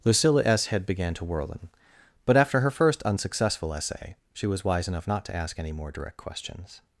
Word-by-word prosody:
Lucilla 140 +6 +6
s 110 -1 +4
head 100 -4 -2
began 90 -3 -2
to 85 - -8
whirling; 85 -2 -6 0.6
but 125 - +6
after 140 -1 +6
her 140 +1 +3
first 155 +2 +3
unsuccessful 105 -4 -1
essay, 75 - -6 0.2
she 105 - -4
was 100 0 -3
wise 90 -1 0
enough 90 -1 -6
not 105 0 -2
to - - -9
ask 85 -1 -6
any 80 -1 -7
more 75 -1 -9
direct - - -11
questions. 90 +2 -11
100 Hz, 195 wpm, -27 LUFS, 85-115 Hz, 0.6 s, Lucilla